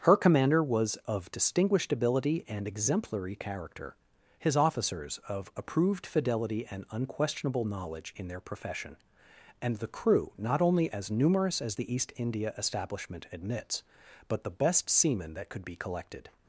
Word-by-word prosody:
Her 180 +4 +10
commander 160 -3 +6
was 110 -6 +1
of 100 -4 -4
distinguished 190 -3 +3
ability 135 +6 +1
and 105 -2 -6
exemplary 105 - -1
character; 100 -5 -9 0.4
his 160 -3 +1
officers 105 - +1
of 100 -2 -6
approved 185 +4 0
fidelity 115 -6 0
and 95 -1 -10
unquestionable 130 0 -1
knowledge 95 -6 -7
in 95 - -10
their 90 +1 -9
profession, - - -8 0.6
and 120 -2 -1
the - - -6
crew - - +2
not 120 - 0
only 175 -2 +4
as 100 -2 -6
numerous 175 - +3
as 110 -3 -3
the 120 +2 -5
East 125 +1 -1
India 110 -3 -3
establishment - - -4
admits, - - -4 0.4
but - - -3
the - - -6
best 160 - +3
seamen 100 - +5
that - - -9
could - - -10
be 90 -1 -11
collected. 90 -2 -8
115 Hz, 150 wpm, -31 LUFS, 100-155 Hz, 0.6 s, Her